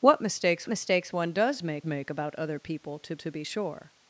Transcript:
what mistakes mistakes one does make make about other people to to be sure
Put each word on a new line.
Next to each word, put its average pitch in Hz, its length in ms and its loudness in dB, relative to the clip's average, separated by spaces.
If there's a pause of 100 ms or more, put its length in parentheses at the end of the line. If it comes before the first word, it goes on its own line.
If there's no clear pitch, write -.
what 285 180 8
mistakes 175 480 0
mistakes 190 460 0
one 170 220 0
does 233 280 2
make 156 260 -4
make 147 280 -4
about 147 260 -4
other 151 240 -4
people 151 400 -8
to - 160 -8
to 156 160 -8
be 151 120 -8
sure 156 520 -8 (180)